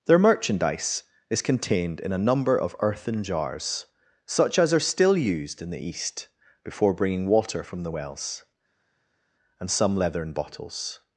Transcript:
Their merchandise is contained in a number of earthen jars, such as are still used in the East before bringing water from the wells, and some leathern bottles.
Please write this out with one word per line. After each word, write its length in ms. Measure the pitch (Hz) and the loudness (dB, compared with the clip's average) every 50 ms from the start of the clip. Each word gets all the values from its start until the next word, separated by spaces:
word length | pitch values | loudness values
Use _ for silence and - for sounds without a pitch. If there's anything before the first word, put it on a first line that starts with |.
| _ | _
Their 140 | - 165 175 | 6 6 8
merchandise 840 | 196 220 220 - - - 107 87 85 80 76 - - - - - _ _ _ _ _ _ | 8 6 4 4 0 -2 0 2 0 0 0 -2 -6 -6 -6 -8 _ _ _ _ _ _
is 140 | 113 113 - | -4 -2 0
contained 560 | - 135 120 - - 110 90 87 85 82 - | 0 0 0 0 0 0 0 2 -2 -4 -6
in 120 | - 95 | -4 -4
a 60 | 95 | -2
number 420 | 92 101 120 131 139 131 131 131 - | 0 2 2 2 2 2 2 2 2
of 160 | - 90 - - | 0 -2 -2 -2
earthen 440 | - 107 104 - - 120 113 110 98 | -2 -2 -2 -2 -6 -4 -4 -4 -2
jars, 640 | 92 90 80 76 65 69 78 - - - - - _ _ _ _ _ _ _ _ | -2 -2 -2 -2 -4 -6 -8 -8 -8 -8 -8 -10 _ _ _ _ _ _ _ _
such 320 | - - - 151 117 - | -4 2 2 2 4 4
as 160 | 185 170 151 165 | 2 4 4 4
are 60 | 156 | 2
still 360 | - - - - 185 190 196 | 0 0 2 4 4 4 4
used 460 | 180 139 101 87 78 73 73 - - | 4 2 0 0 -2 -4 -8 -10 -10
in 80 | 85 87 | -8 -8
the 140 | 85 67 - | -6 -6 -6
East 440 | 87 76 - - - _ - - _ _ _ _ _ _ _ _ | -8 -8 -6 -10 -8 _ -10 -16 _ _ _ _ _ _ _ _
before 300 | 87 - - 107 98 90 | -14 -2 2 2 2 4
bringing 340 | - 98 95 95 92 92 | 2 0 0 0 0 2
water 360 | 95 107 110 104 - - 87 | 4 4 4 2 0 -6 -8
from 220 | 87 - - 90 87 | -8 -8 -10 -8 -6
the 80 | 82 | -6
wells, 560 | 80 78 71 71 71 - - - - - - _ _ _ _ _ _ _ _ _ _ _ _ _ _ _ _ _ _ _ _ _ _ _ | -6 -6 -6 -8 -10 -10 -10 -10 -10 -12 -16 _ _ _ _ _ _ _ _ _ _ _ _ _ _ _ _ _ _ _ _ _ _ _
and 100 | 95 92 | -6 -4
some 260 | - - 107 98 98 | 0 2 2 2 2
leathern 380 | 95 90 85 80 85 80 80 73 | 2 0 0 0 -4 -6 -4 -4
bottles. 680 | 73 73 - - - 73 - - - - - - - _ _ _ | -6 -6 -6 -10 -14 -14 -12 -12 -12 -12 -12 -12 -16 _ _ _